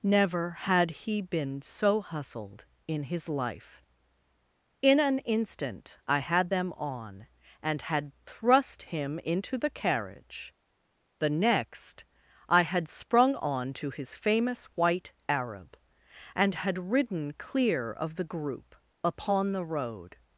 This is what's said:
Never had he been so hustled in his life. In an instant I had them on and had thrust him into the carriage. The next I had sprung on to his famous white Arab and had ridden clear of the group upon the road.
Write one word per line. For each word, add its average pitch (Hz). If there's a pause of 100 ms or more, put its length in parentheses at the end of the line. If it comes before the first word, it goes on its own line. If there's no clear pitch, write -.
Never 185
had 175
he 214
been 139
so 208
hustled 113 (220)
in 151
his 160
life. 127 (960)
In 269
an 277
instant 220
I 143
had 175
them 185
on 113 (340)
and 156
had 147 (120)
thrust -
him 151
into 185
the 294
carriage. - (640)
The 151
next 160 (440)
I 175
had 170
sprung 254
on 135
to 143
his -
famous 233 (100)
white 170 (180)
Arab 120 (560)
and 196
had 185
ridden 185
clear 160
of 160
the 180
group 151 (260)
upon 196
the 190
road. 120 (180)